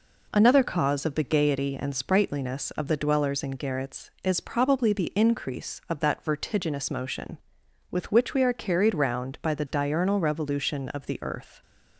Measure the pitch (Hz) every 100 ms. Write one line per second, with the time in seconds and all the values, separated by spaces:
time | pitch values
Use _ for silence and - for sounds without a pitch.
0 | _ _ _ 208 226 269 247 180 139 143
1 | 156 151 147 151 147 139 139 139 143 139
2 | - 190 202 143 131 135 - - 143 156
3 | 147 151 143 139 139 135 139 131 135 -
4 | - _ 190 180 - 240 262 269 226 202
5 | 175 - 226 226 - 123 - - - 156
6 | 151 - - 151 - 208 165 143 - 131
7 | 131 - - 151 _ _ _ _ _ 180
8 | - 214 247 269 254 247 - 175 214 180
9 | 135 123 131 - 160 147 139 147 143 156
10 | 185 202 160 151 147 143 - 143 131 143
11 | - 139 - - - - _ _ _